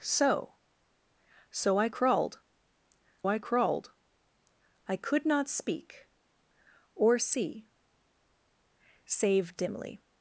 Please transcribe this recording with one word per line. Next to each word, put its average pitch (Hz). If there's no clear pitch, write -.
So, -
so, 196
I 220
crawled 226
I 208
crawled. 214
I 190
could 294
not 285
speak -
or 233
see 220
Save 190
dimly. -